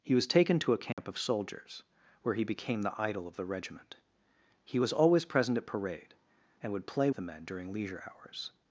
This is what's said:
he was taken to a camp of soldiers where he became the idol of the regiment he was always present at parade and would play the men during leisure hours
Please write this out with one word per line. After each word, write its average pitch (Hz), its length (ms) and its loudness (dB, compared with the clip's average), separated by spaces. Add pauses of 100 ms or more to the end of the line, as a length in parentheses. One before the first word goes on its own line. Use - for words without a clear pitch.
he 131 120 4
was 123 120 4
taken 170 320 6
to 127 140 2
a 107 60 2
camp - 280 -8
of - 120 -8
soldiers - 640 -4 (400)
where 110 120 0
he 110 80 0
became 107 380 -2
the 101 180 -2
idol 101 280 -2
of 87 80 -12
the 95 100 -4
regiment 90 520 -8 (640)
he - 160 -2
was 123 140 2
always 165 320 6
present 123 320 2
at 113 100 -4
parade 95 480 -6 (480)
and 110 80 -4
would 98 160 -6
play 143 280 0
the - 60 -8
men 82 240 -10
during 92 280 -8
leisure 95 380 -6
hours - 420 -14 (180)